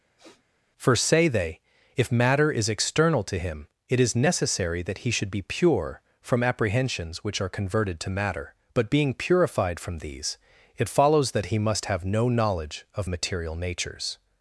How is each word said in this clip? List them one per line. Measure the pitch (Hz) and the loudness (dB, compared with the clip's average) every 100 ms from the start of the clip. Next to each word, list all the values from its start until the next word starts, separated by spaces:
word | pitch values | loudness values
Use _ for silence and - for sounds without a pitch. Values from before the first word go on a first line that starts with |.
| _ _ - - _ _ _ | _ _ -20 -20 _ _ _
For | _ - | _ 2
say | 117 - 160 170 | 2 4 4 4
they, | 113 82 87 _ _ _ | 2 -2 -6 _ _ _
if | - 120 | -2 2
matter | 117 120 139 151 | 4 4 4 2
is | 117 104 | 2 -2
external | 104 - - 165 143 | -2 0 2 4 2
to | 98 90 | 0 -4
him, | 87 76 76 _ _ | -4 -8 -14 _ _
it | 123 | 2
is | 123 | 2
necessary | 117 151 175 139 - 87 85 | 4 2 2 -2 -2 -2 -2
that | 90 98 | -4 -4
he | 120 | -2
should | - 101 | -2 -2
be | 101 | -6
pure | - - 175 117 73 - _ _ | -6 2 2 2 -2 -10 _ _
from | - 127 | -2 2
apprehensions | 123 - 110 120 131 - 82 82 | 2 0 0 2 0 -4 -8 -6
which | 104 - | -6 -4
are | 95 | -6
converted | - 98 110 101 82 | -4 -2 0 -2 -4
to | - | -4
matter; | 95 101 71 - _ _ | -2 -2 -4 -10 _ _
but | - 113 | -2 2
being | 143 143 | 2 2
purified | 120 - 180 160 - 92 85 | -2 2 4 4 2 0 -2
from | - 85 | -8 -8
these, | 73 65 - - _ _ _ - | -8 -8 -10 -10 _ _ _ -4
it | 120 | 0
follows | - 143 156 131 | 4 4 4 2
that | 113 98 | -2 -2
he | 107 | 0
must | 107 104 - | 0 -2 -2
have | 95 | -4
no | 92 107 120 | 0 0 2
knowledge | 120 110 90 76 - - | 2 0 0 -6 -12 -10
of | - 92 | -8 -4
material | 87 - 90 82 | -4 -4 -4 -4
natures. | 82 90 87 - - - - _ _ | -4 -6 -6 -8 -8 -10 -10 _ _